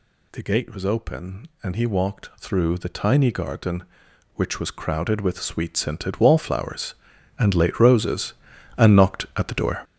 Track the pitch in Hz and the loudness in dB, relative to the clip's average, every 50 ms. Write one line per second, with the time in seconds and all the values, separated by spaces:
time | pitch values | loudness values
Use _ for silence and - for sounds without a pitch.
0 | _ _ _ _ _ _ - - 101 - 98 - - - - 95 92 98 110 113 | _ _ _ _ _ _ -14 -10 -4 -2 -2 -2 -2 -4 -10 -4 -2 -2 -2 -2
1 | _ - 69 65 85 92 95 98 127 - _ _ - 98 87 107 120 117 104 92 | _ -8 -10 -8 -10 -10 -12 -12 -16 -20 _ _ -8 -6 -4 -2 -2 0 0 0
2 | 92 98 98 - - - _ _ - - 101 92 85 82 87 90 - 90 _ - | 0 -2 -4 -8 -18 -20 _ _ -8 -4 -2 0 0 0 -2 -2 -4 -10 _ -4
3 | - 104 123 147 139 123 - - 85 76 69 - - 92 87 90 - _ _ _ | 0 2 2 2 2 0 0 -2 -6 -6 -8 -6 -6 -6 -6 -6 -8 _ _ _
4 | _ _ _ _ _ _ _ - 95 - - - 82 - - - - - 80 78 | _ _ _ _ _ _ _ -4 -4 -4 -4 -8 -8 -8 -8 -8 -6 -4 -4 -2
5 | 85 113 107 107 101 92 87 - - - - - - 165 - - - - 76 - | -2 -2 -4 -2 -2 -4 -4 -4 -10 -8 -4 -4 -6 -4 -4 -6 -6 -6 -6 -6
6 | - - - - 117 131 160 160 - - - - - - - - - - - _ | -6 -8 -2 4 4 4 4 4 0 -4 -4 -4 -4 -8 -10 -10 -12 -14 -14 _
7 | _ _ _ _ _ _ _ - 113 101 90 87 82 87 - - 113 123 127 110 | _ _ _ _ _ _ _ 0 2 2 4 4 2 2 4 6 6 6 6 4
8 | 98 80 71 - - - - _ _ - - - - - - - 117 107 101 98 | 2 -2 -4 -4 -6 -10 -12 _ _ -20 -20 -20 -20 -16 2 4 6 8 8 8
9 | 95 - - - - - _ - - - - - - - - - - _ _ | 6 4 2 -8 -12 -8 _ -6 -6 -4 -4 -2 -2 -2 -2 -4 -10 _ _